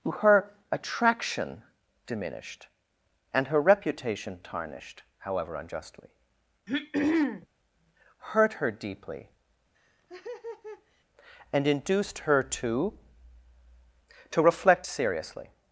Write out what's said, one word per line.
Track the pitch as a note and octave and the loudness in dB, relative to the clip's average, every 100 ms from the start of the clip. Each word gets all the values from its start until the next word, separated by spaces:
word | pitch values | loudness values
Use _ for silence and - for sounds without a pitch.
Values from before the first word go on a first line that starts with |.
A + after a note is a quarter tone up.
| D#3+ | -6
Her | - G#3+ G#3 G3 - _ | 4 6 6 4 -20 _
attraction | C#3 - - A#3 A#3 - - D2+ C#2+ - _ _ _ - | -6 -6 0 0 0 -6 -4 -6 -8 -18 _ _ _ -8
diminished | A2+ F2 A1+ - - - _ _ _ _ _ _ | -6 -6 -8 -14 -18 -20 _ _ _ _ _ _
and | C3 C3+ | -2 0
her | D3+ | 2
reputation | D#3 G3+ E3 - B2+ G2+ - F2+ | 6 4 2 -4 -6 -6 -8 -12
tarnished | - F2+ D#2+ C2 - - _ _ | -10 -8 -8 -12 -16 -20 _ _
(however | G2 F#2 E2 | -6 -4 -4
unjustly) | D#2 E2 E2 - - - _ _ _ _ _ - C#4+ D4 D4 D4 E4 C4+ F#3+ - _ _ _ _ _ _ _ | -8 -8 -10 -12 -20 -20 _ _ _ _ _ -8 -8 -4 -2 2 2 2 -2 -16 _ _ _ _ _ _ _
hurt | - A3 A3 | -4 2 2
her | - C3 | 2 -4
deeply, | G#2 G#2+ F#2 - D2+ - _ _ _ _ _ _ _ _ F4+ A4+ A#4 A4+ G4+ G#4+ G4+ _ _ _ _ - - - | -4 -10 -8 -10 -12 -14 _ _ _ _ _ _ _ _ -16 -14 -12 -12 -14 -16 -18 _ _ _ _ -20 -20 -4
and | C#3+ C#3+ | -2 0
induced | C#3+ - G3 G3+ - | -2 0 -2 -2 -6
her | - C#3+ | 2 2
to | B2+ - A#2+ A#2 F#3+ - _ _ - - - - - - _ _ _ - - | 2 -4 -2 -2 -2 -6 _ _ -20 -20 -20 -20 -20 -20 _ _ _ -20 -2
to | - | 4
reflect | D#3+ - F#3+ F3 - | 4 6 6 6 2
seriously. | - A#2 E2 - - G2 _ _ | -2 -2 -2 -6 -14 -18 _ _